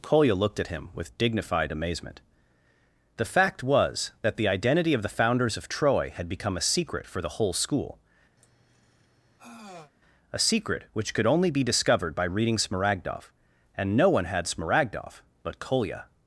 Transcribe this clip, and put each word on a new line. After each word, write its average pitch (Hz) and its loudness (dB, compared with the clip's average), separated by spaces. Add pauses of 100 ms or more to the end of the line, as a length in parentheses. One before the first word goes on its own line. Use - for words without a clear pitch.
Kolya 147 4
looked 101 0
at 92 -2
him 80 -8
with - -10
dignified 90 0
amazement. 80 -6 (960)
The 113 -2
fact - 0
was 113 2 (100)
that 107 0
the 107 2
identity 131 2
of 120 2
the 101 -4
founders 120 0
of 85 -12
Troy 104 2
had 87 -8
become 95 -4
a 82 -2
secret - -2
for - -8
the 82 -6
whole 98 0
school, - -4 (2250)
a - -6
secret - 0
which 107 -4
could 110 2
only 165 4
be 139 0
discovered 110 2
by 90 0
reading 110 0
Smaragdov, 98 -2 (440)
and 98 0
no 175 6
one 113 4
had 87 -2
Smaragdov 104 -2 (220)
but 85 -8
Kolya. 98 -2 (220)